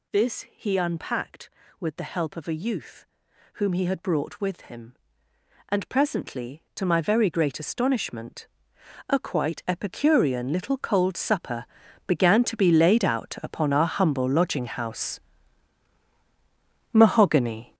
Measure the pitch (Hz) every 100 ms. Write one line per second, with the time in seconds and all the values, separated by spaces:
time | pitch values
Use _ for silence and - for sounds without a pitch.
0 | _ 202 240 - - _ 208 190 175 165
1 | - 226 - - - _ - _ 165 156
2 | 151 185 156 - 165 156 214 185 - -
3 | _ _ _ _ _ - 202 180 180 185
4 | - 156 - - 196 185 - 120 117 _
5 | _ _ _ _ _ _ _ 202 - 262
6 | 294 196 - 131 120 143 _ - 185 170
7 | 156 220 208 170 151 - - - 254 262
8 | - 113 113 - - _ _ _ - -
9 | - 277 - 165 147 - - 175 220 -
10 | 294 302 151 123 123 175 - 269 - 196
11 | 185 180 - 190 - 117 - _ - -
12 | - 170 180 214 240 - 180 160 165 226
13 | 151 113 - - - - 147 143 165 -
14 | 175 135 127 147 175 143 123 - 117 -
15 | - - _ _ _ _ _ _ _ _
16 | _ _ _ _ _ _ _ _ _ 220
17 | 220 - 196 139 120 110 117